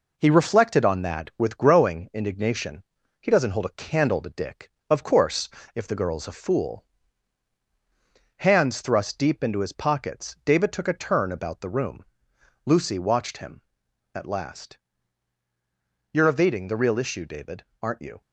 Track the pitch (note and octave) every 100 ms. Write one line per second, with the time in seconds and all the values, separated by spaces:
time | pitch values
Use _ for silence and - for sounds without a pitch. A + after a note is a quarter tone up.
0 | _ _ D3+ D#3+ - G#3 A3+ D3 A2 F#2+
1 | F2+ D#2+ D#2+ - A2+ - C3 E3+ A2 E2
2 | - A2 G#2 G2 G#2+ A2+ F2 D2 _ _
3 | _ _ - G#3+ A#2+ G2+ F2+ - - D#3
4 | C#3 F2+ - - D2 - - _ _ D3+
5 | - A#3 E2 - - - - A#2 - G2+
6 | F2+ D#2+ G2 - - F3 C#2+ A1+ _ _
7 | _ _ _ _ _ _ _ _ _ _
8 | _ _ _ _ F#3 G3 C3+ A#2 - A2
9 | G2+ - C#3+ D#3+ B2 G#2 G2 - D3+ D3
10 | - - - - - D#3+ G#3 - F#3 F3
11 | - E3+ F#2+ F2 E2+ E2 F#2 A#2 A2 B1
12 | - _ _ _ _ _ - E3 - F#2+
13 | F2+ A#2+ - - - - _ _ _ _
14 | _ F#2 - G2 D2+ - - - _ _
15 | _ _ _ _ _ _ _ _ _ _
16 | _ D3 D#3 C#3 F3+ A2 F#2 A2 B2 A2
17 | B2+ G2+ D#2 D2+ C#2 E2+ _ _ A2 -
18 | C#2 A1 _